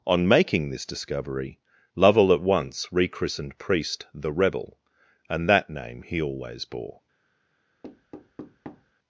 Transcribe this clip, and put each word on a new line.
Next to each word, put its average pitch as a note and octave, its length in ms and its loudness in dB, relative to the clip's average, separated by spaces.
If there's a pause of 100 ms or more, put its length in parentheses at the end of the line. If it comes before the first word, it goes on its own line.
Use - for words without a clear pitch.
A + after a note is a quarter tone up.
On F2 200 2
making G2+ 440 2
this B1+ 140 -10
discovery, C2+ 720 -8 (340)
Lovell G2 380 6
at E2 100 4
once E2+ 480 -2
rechristened E2 680 -4
Priest - 560 -4
"The D2+ 180 -6
Rebel," C#2 460 -2 (500)
and E2+ 220 -2
that G2 200 4
name B1 340 -12
he E2 180 -4
always B1+ 420 -8
bore. - 380 -12 (2000)